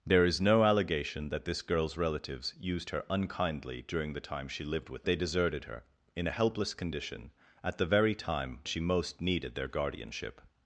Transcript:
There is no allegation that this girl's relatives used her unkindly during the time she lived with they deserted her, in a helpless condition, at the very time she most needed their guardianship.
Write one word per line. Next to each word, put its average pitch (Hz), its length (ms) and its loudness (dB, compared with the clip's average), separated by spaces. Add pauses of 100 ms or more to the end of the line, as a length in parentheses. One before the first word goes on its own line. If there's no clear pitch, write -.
There 92 200 8
is 90 160 2
no 107 220 6
allegation 80 640 2
that 76 160 -4
this 85 160 -4
girl's 80 340 0
relatives 76 640 -4
used 90 300 -4
her - 200 -4
unkindly 78 800 -2
during 76 260 -2
the 71 60 -6
time 69 280 -8
she - 160 -8
lived 76 260 -4
with 64 160 -12
they 90 100 4
deserted 82 480 0
her, 58 200 -12 (300)
in 87 120 -2
a 80 40 0
helpless 113 440 0
condition, 71 560 -6 (340)
at 90 140 -4
the 95 80 4
very 104 280 6
time 67 500 -4
she - 160 -4
most 87 420 0
needed 80 320 0
their 67 140 -4
guardianship. 64 760 -6 (240)